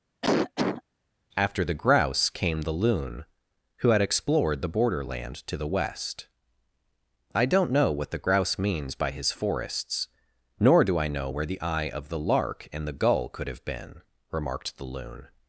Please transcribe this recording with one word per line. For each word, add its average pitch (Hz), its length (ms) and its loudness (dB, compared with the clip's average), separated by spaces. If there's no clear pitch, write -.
"After 98 280 0
the 78 100 0
grouse 85 560 2
came 80 320 0
the 78 100 -2
loon, 78 540 0
who 123 120 2
had 104 120 4
explored 98 600 2
the 87 60 -2
borderland 69 680 -2
to 80 100 -6
the 76 100 -2
west. - 600 -4
"I 117 120 4
don't 175 260 2
know 127 200 4
what 73 200 -2
the 80 60 -4
grouse 95 400 2
means 82 360 -2
by 69 180 -2
his 95 200 -4
forests, - 760 -4
nor 135 240 8
do 92 140 2
I 76 100 0
know 71 220 -2
where 71 180 -4
the 87 160 -6
eye 80 280 -2
of 73 200 -8
the 80 100 -4
lark 90 540 -2
and 78 140 -4
the 73 40 -4
gull 73 380 0
could 69 180 -6
have 64 160 -10
been,' 82 380 -8
remarked 69 460 -6
the 69 60 -10
loon. 60 460 -10